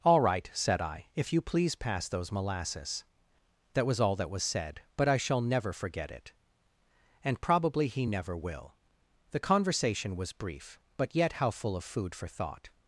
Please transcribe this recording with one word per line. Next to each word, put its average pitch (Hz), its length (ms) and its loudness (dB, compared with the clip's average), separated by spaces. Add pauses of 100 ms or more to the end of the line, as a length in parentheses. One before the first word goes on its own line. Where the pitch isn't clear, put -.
"All 170 160 8
right," 95 340 2
said - 280 2
I, 80 340 -6
"if - 160 -2
you 165 100 2
please 170 340 0
pass 98 320 -4
those 90 240 -4
molasses." 95 720 -4 (720)
That 127 120 2
was 123 140 0
all 98 160 4
that 92 140 -4
was 92 140 -4
said, - 380 -4 (160)
but 143 100 4
I 139 100 4
shall 127 240 0
never 120 320 0
forget 85 380 -6
it, - 220 -16 (920)
and 135 160 0
probably 165 480 2
he 127 180 -2
never 92 340 -2
will. 78 380 -8 (560)
The 143 80 -2
conversation 156 760 2
was 90 180 -6
brief, - 460 -10 (180)
but 135 180 -2
yet 165 180 2
how 123 180 0
full 101 240 -2
of 90 80 -4
food 92 320 -4
for - 120 -8
thought! - 420 -8 (200)